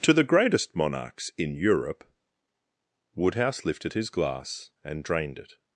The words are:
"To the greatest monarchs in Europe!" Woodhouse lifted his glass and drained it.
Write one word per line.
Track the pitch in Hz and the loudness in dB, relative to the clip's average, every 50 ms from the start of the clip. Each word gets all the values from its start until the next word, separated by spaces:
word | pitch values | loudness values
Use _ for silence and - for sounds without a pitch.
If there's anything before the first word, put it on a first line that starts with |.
"To | - - 156 | 4 6 4
the | 160 151 | 4 4
greatest | 131 170 180 240 247 - - - - _ | 4 4 4 4 4 2 0 -2 -4 _
monarchs | 85 78 76 69 67 62 62 _ - - - _ | 0 0 0 0 -4 -8 -10 _ -14 -14 -12 _
in | - 85 76 71 | -4 -4 -4 -2
Europe!" | 73 85 107 98 73 60 71 71 _ - _ _ _ _ _ _ _ _ _ _ _ _ _ _ _ _ _ _ _ _ _ _ | 0 4 4 4 4 2 -4 -6 _ -12 _ _ _ _ _ _ _ _ _ _ _ _ _ _ _ _ _ _ _ _ _ _
Woodhouse | 82 87 92 87 113 123 127 - - - | 0 0 0 2 2 -2 -2 -2 -2 -4
lifted | 80 78 - - 85 - | -4 -4 -2 -6 -4 -4
his | 110 110 - | -4 -6 -4
glass | - 92 80 69 67 65 65 - - - - - _ _ _ | -2 -2 -2 -2 -4 -6 -10 -12 -14 -14 -16 -20 _ _ _
and | 71 73 78 69 | -10 -8 -8 -4
drained | - 85 82 78 71 67 | -2 -2 -2 -2 -4 -10
it. | - - - - _ _ _ _ | -14 -16 -18 -20 _ _ _ _